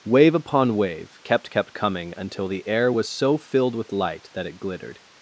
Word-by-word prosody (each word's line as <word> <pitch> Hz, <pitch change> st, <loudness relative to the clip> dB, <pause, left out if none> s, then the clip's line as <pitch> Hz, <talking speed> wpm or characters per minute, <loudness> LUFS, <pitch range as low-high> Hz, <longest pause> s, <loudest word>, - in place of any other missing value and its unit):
Wave 140 Hz, +9 st, +8 dB
upon 135 Hz, -7 st, +2 dB
wave 95 Hz, -6 st, -3 dB
kept -, -, 0 dB
kept -, -, -1 dB
coming 90 Hz, -5 st, -3 dB
until 95 Hz, +1 st, -6 dB
the 95 Hz, 0 st, -6 dB
air 115 Hz, +4 st, +2 dB
was 115 Hz, -3 st, +1 dB
so 140 Hz, +2 st, +1 dB
filled 130 Hz, -5 st, 0 dB
with 115 Hz, -, -6 dB
light 100 Hz, -1 st, -4 dB
that -, -, -6 dB
it -, -, -14 dB
glittered. 90 Hz, -2 st, -9 dB
110 Hz, 195 wpm, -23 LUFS, 95-130 Hz, -, Wave